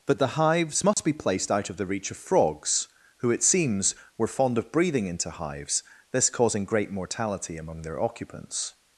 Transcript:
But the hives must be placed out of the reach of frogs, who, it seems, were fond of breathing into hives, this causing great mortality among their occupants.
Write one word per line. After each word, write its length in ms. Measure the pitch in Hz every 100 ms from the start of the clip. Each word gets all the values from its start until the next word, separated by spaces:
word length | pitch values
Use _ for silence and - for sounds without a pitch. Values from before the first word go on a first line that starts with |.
But 140 | - 135
the 80 | 131
hives 580 | 151 156 165 165 -
must 220 | 196 208
be 80 | 170
placed 380 | 151 - 95 -
out 180 | 104 98
of 80 | 98
the 100 | 92
reach 240 | 101 -
of 60 | 113
frogs, 720 | - 185 82 73 - - - _ _ _
who, 120 | 123
it 120 | 113
seems, 520 | - 185 151 98 92 - - -
were 120 | 113
fond 280 | - 131 117
of 160 | 107
breathing 340 | 156 180 139 98
into 240 | 87 87
hives, 520 | 80 78 71 71 - - - _
this 180 | 131 -
causing 340 | - 113 104
great 260 | 98 110 101
mortality 680 | 98 90 - 113 95 - 80
among 260 | 80 80
their 180 | 78 73
occupants. 760 | 113 - - - - - - _ _